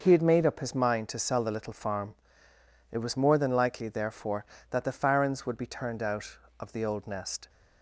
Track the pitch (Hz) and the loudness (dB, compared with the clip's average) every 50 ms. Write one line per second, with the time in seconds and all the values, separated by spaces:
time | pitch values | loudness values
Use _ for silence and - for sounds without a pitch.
0 | - 185 180 165 165 165 160 170 160 151 - - 131 - - 131 127 120 117 113 | 8 6 6 6 8 6 6 6 4 2 0 0 -8 -6 0 2 2 2 2 0
1 | 110 - - 113 - - 131 123 113 110 107 110 - - 110 - - 110 104 101 | -2 -6 -8 -6 -4 0 0 0 0 0 -4 -4 -6 -10 -14 -6 -4 -4 -2 -2
2 | 101 107 - _ _ _ _ _ - _ _ _ _ _ _ _ _ _ - 117 | -4 -8 -12 _ _ _ _ _ -20 _ _ _ _ _ _ _ _ _ -6 -6
3 | 113 120 - 131 135 143 151 147 143 131 127 123 123 123 - - 113 110 - 110 | -4 -4 -2 2 4 4 4 4 2 0 2 2 0 0 -2 -6 -10 -8 -4 -4
4 | 107 110 - - - 110 101 104 - _ - - - _ - 127 - 139 131 - | -6 -6 -6 -8 -6 -6 -6 -6 -6 _ -20 -20 -12 _ -4 -2 -2 -4 -4 0
5 | - 135 139 139 139 139 135 - - 127 117 - 123 - - - 135 120 113 107 | 0 2 4 4 2 0 -2 -4 -6 -8 -6 -6 -8 -10 -8 -8 -8 -8 -6 -4
6 | 113 104 104 104 - - - - - - _ _ 117 101 - 113 110 107 104 104 | -4 -4 -4 -4 -8 -12 -18 -20 -20 -20 _ _ -14 -10 -6 -4 -4 -2 -4 -6
7 | - 113 101 95 92 - - - - - _ _ _ _ _ _ | -6 -8 -10 -8 -8 -10 -12 -12 -12 -18 _ _ _ _ _ _